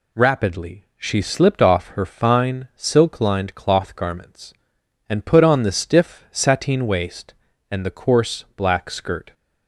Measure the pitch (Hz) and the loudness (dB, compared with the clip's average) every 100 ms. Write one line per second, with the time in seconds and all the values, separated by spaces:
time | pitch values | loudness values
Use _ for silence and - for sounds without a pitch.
0 | _ 110 123 135 101 90 85 98 _ _ | _ 0 0 0 -6 -6 -14 -16 _ _
1 | - 107 - - 175 - 98 98 - - | -6 -4 -4 0 0 4 2 2 -2 -10
2 | 95 _ 117 120 127 127 131 _ - 151 | -10 _ 0 0 -2 -8 -14 _ 0 2
3 | 165 - 107 98 98 - - 95 95 - | 2 0 -2 -2 -4 -8 0 0 0 -8
4 | 87 87 - _ - _ _ _ _ _ | -8 -8 -16 _ -20 _ _ _ _ _
5 | _ 107 - 160 160 139 107 - - 160 | _ -8 2 4 6 4 0 -4 2 2
6 | 170 - _ - - 135 - 131 120 92 | 2 -12 _ -4 0 0 -2 -4 -2 -2
7 | 87 - - _ _ _ _ 98 95 - | -4 -12 -20 _ _ _ _ -6 -6 -4
8 | - 120 110 - - - 95 90 - - | 2 2 0 -10 -16 -4 -2 -2 -4 -14
9 | - 85 - _ _ _ | -8 -10 -10 _ _ _